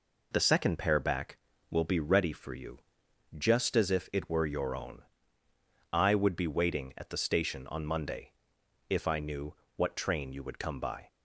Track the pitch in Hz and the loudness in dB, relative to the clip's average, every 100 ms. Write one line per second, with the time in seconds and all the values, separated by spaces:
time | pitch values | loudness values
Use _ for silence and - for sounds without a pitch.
0 | _ _ _ 87 - 160 113 80 82 76 | _ _ _ 0 2 2 2 0 2 2
1 | 73 67 - - _ _ _ 82 80 87 | 2 -2 -6 -16 _ _ _ -2 2 0
2 | 76 95 87 73 - 65 60 62 _ _ | 4 2 2 -6 -10 -10 -10 -14 _ _
3 | _ _ _ 78 110 120 - 120 92 92 | _ _ _ -2 2 2 4 2 4 0
4 | - 101 - 82 80 71 67 64 62 58 | 0 -4 0 0 0 0 -2 -4 -8 -14
5 | - _ _ _ _ _ _ _ _ 85 | -20 _ _ _ _ _ _ _ _ 2
6 | 98 104 98 87 87 76 87 78 65 - | 4 6 2 2 0 2 0 0 -8 -12
7 | - 80 - 85 78 69 64 78 76 80 | -8 -6 0 0 0 -6 -8 -6 -2 -2
8 | 71 64 - _ _ _ _ _ _ 92 | -4 -8 -12 _ _ _ _ _ _ -2
9 | 85 78 76 71 73 - _ - 87 - | 0 -2 -2 -6 -6 -10 _ -2 -2 0
10 | - 82 67 67 65 - - 69 62 55 | -2 -2 -4 -8 -10 -6 -6 -4 -6 -8
11 | - _ | -14 _